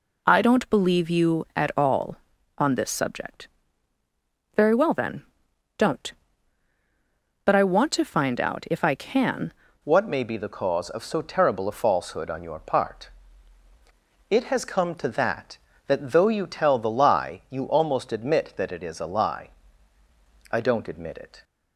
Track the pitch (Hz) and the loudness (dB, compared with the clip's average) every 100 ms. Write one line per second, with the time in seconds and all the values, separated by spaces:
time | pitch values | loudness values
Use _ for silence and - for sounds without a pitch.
0 | _ _ - 180 233 254 - 214 180 175 | _ _ 2 4 6 4 4 2 4 2
1 | 165 170 165 165 - - 147 - 139 113 | 2 2 2 2 -2 -2 -2 2 2 2
2 | - - _ _ _ - 143 120 101 - | -2 -12 _ _ _ -2 0 0 -2 -4
3 | - - - _ - _ _ _ _ _ | -6 -6 -16 _ -20 _ _ _ _ _
4 | _ _ _ _ _ - 214 233 320 180 | _ _ _ _ _ 2 4 4 2 0
5 | 95 - - _ _ _ _ - 208 - | -4 -6 -16 _ _ _ _ -2 0 0
6 | - - _ _ _ _ _ _ _ _ | -10 -18 _ _ _ _ _ _ _ _
7 | _ _ _ _ - 202 196 180 302 - | _ _ _ _ 2 4 4 2 2 0
8 | 302 - 135 120 - - - 160 170 139 | -2 0 0 -2 -4 -6 -6 -2 0 -2
9 | - 269 214 - 165 _ _ _ - 175 | -2 0 0 -2 -8 _ _ _ 2 2
10 | 208 143 113 110 101 - 98 85 90 117 | 2 -4 -4 -6 -8 -6 -2 -2 -4 -12
11 | - 165 147 - 170 95 98 - 113 92 | -6 -6 -4 2 2 2 -6 -2 0 0
12 | - - 82 82 85 78 - 156 - - | -2 -10 -8 -8 -10 -14 -2 -2 -2 -10
13 | - - - - - _ _ _ _ _ | -20 -20 -20 -20 -20 _ _ _ _ _
14 | _ _ _ 220 - 247 - - 175 165 | _ _ _ 0 0 -4 -2 -2 -2 -2
15 | 131 113 117 76 - - _ _ - 139 | -4 0 -2 -2 -10 -20 _ _ -2 0
16 | 139 160 208 214 170 - 156 127 110 113 | 4 4 4 0 -4 0 2 2 0 4
17 | 139 87 67 87 _ 131 131 151 160 127 | 4 4 0 -12 _ -8 0 0 2 -2
18 | - 110 120 156 - - 92 87 85 80 | -4 -6 0 0 -2 -6 -6 -6 -10 -8
19 | 82 101 95 58 - _ _ _ _ _ | -4 0 0 -2 -14 _ _ _ _ _
20 | _ _ _ _ _ 117 117 117 95 85 | _ _ _ _ _ -2 0 -2 -4 -12
21 | 82 - - - _ _ _ | -12 -14 -18 -20 _ _ _